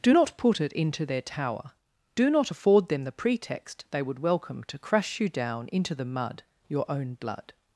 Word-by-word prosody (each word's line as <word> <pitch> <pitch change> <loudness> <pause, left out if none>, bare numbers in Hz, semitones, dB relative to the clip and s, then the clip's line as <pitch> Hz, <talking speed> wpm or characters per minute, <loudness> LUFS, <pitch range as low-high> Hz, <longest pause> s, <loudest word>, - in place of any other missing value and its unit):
Do 255 +3 +8
not 330 -2 +6
put 230 -8 +4
it 145 -2 0
into 160 0 -1
their 130 -3 -2
tower, 130 -1 -6 0.4
do 255 +4 +5
not 290 - +3
afford 200 +2 +6
them 145 -4 -1
the 130 - -7
pretext 235 - -3
they 145 -2 -1
would 135 -1 -6
welcome 170 +3 -1
to 140 - -10
crush 210 +7 +1
you 210 - +2
down 120 -4 -4
into 185 -3 0
the 135 - -6
mud 125 -1 -5 0.3
your 145 -2 -1
own 135 -3 -4
blood." 110 -4 -9
150 Hz, 200 wpm, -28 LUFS, 130-200 Hz, 0.4 s, Do